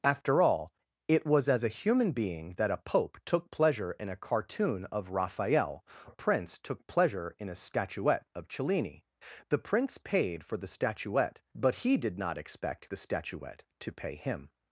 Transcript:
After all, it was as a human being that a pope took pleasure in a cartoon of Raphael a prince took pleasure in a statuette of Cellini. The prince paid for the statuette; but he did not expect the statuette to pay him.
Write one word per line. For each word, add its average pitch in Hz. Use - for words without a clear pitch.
After 143
all, 95
it 156
was 147
as 123
a 120
human 214
being 90
that 107
a 90
pope -
took -
pleasure 123
in 101
a 92
cartoon 110
of 95
Raphael 95
a -
prince 123
took -
pleasure 98
in 101
a 87
statuette -
of 87
Cellini. 135
The 147
prince 247
paid 95
for -
the 82
statuette; 113
but 123
he 262
did 110
not 87
expect -
the 95
statuette -
to -
pay 76
him. 78